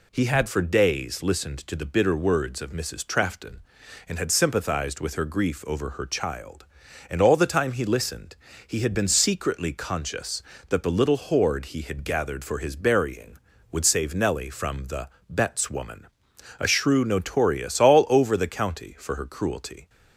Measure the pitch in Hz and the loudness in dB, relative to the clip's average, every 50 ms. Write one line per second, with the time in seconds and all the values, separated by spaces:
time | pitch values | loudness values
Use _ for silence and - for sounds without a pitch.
0 | _ _ _ - 123 120 135 135 123 - - 101 87 82 85 107 104 90 73 69 | _ _ _ -2 0 2 2 2 0 2 0 0 0 4 4 6 6 6 4 0
1 | 65 62 - - 80 95 92 - - 80 69 67 - - - 78 78 73 - 110 | -6 -8 -8 -4 0 0 0 0 -2 -6 -8 -10 -8 -10 -8 -8 -8 -2 2 2
2 | 101 95 82 78 85 95 90 80 73 65 67 - 76 69 78 82 80 - - - | 4 4 2 2 2 2 2 2 0 -4 -8 -10 -10 -10 -8 -8 -8 -8 -10 -10
3 | - - - 117 104 90 - - - 52 - - - _ _ _ - - - - | -10 -2 0 0 0 0 -4 -12 -16 -16 -16 -16 -20 _ _ _ -20 -20 -20 -20
4 | - - - 82 87 80 - - 175 151 123 107 - - 76 73 71 71 - - | -10 -8 -6 -4 -2 0 2 2 2 2 2 0 0 0 -2 -2 -2 -4 -6 -6
5 | 80 76 - - 80 78 80 98 104 87 71 - - - 78 73 71 65 65 - | -6 -6 -4 -4 -4 -2 0 0 0 0 -2 -4 -6 -6 -4 -4 -4 -8 -8 -8
6 | 69 65 - - - 87 65 60 - 50 50 - - _ _ - - - - - | -8 -8 -6 -6 -4 -6 -6 -8 -14 -16 -18 -20 -20 _ _ -20 -20 -20 -20 -20
7 | - - 87 87 98 117 156 156 175 - - 160 139 131 123 123 123 113 - 127 | -12 -8 2 6 8 8 8 6 4 2 2 0 0 0 -2 -4 0 0 0 0
8 | - - - 57 52 - - _ _ - - - - _ - 110 120 117 101 107 | 0 -4 -8 -10 -16 -18 -20 _ _ -20 -20 -20 -12 _ -4 -2 -2 0 0 0
9 | 104 95 - - - 208 190 180 - - - - 87 82 76 - - - 95 82 | 0 2 4 4 4 2 0 0 -2 -4 -2 -2 -4 -4 -4 -6 -6 -6 -4 -4
10 | 76 - - - - - - - - - - - - _ - 90 - 85 85 98 | -4 -6 -8 -8 -8 -8 -10 -10 -12 -16 -20 -20 -4 _ -2 0 0 0 2 2
11 | 135 147 143 135 - - 165 131 98 80 71 67 65 - - 80 71 - 73 71 | 4 2 2 0 0 0 2 4 4 4 2 -2 -6 -8 -10 -10 -10 -8 -10 -8
12 | 69 - 85 78 73 69 69 67 - - 76 67 - 73 69 76 92 120 117 104 | -6 -4 -4 -4 -4 -4 -8 -10 -8 -8 -8 -6 -6 -8 -10 0 2 2 4 4
13 | 80 69 60 57 57 57 - - _ _ _ _ _ _ - 82 80 - - 87 | 2 0 -6 -14 -18 -20 -20 -20 _ _ _ _ _ _ -6 0 0 2 2 2
14 | 78 73 80 95 110 107 85 69 64 67 - - - 71 69 69 65 65 71 67 | -2 -2 -2 0 2 2 0 0 -4 -10 -8 -6 -6 -6 -4 -6 -8 -8 -8 -8
15 | - - _ _ _ - 85 - 117 - - - - - 69 67 64 58 55 50 | -8 -12 _ _ _ -6 -2 0 0 0 -2 -4 -6 -4 -4 -8 -8 -8 -14 -16
16 | - - _ _ _ _ _ - - - - - - - - - - 143 139 135 | -18 -20 _ _ _ _ _ -20 -20 -20 -10 -4 0 0 0 2 4 4 4 4
17 | 123 113 104 95 - - - 143 123 92 76 65 62 - - - 117 131 147 156 | 4 2 0 0 0 0 2 2 4 4 2 0 -4 -6 2 6 8 8 8 8
18 | - - 127 135 135 113 113 90 92 87 - - 110 95 82 - - - - - | 8 6 4 4 6 4 2 0 0 -2 -2 -2 -2 -2 -2 -6 -12 -16 -16 -12
19 | - - 69 69 65 - - - 104 80 62 - - - - - - _ _ _ | -8 -6 -6 -6 -6 -10 -6 -4 -4 -4 -4 -6 -10 -14 -16 -16 -20 _ _ _
20 | _ _ _ | _ _ _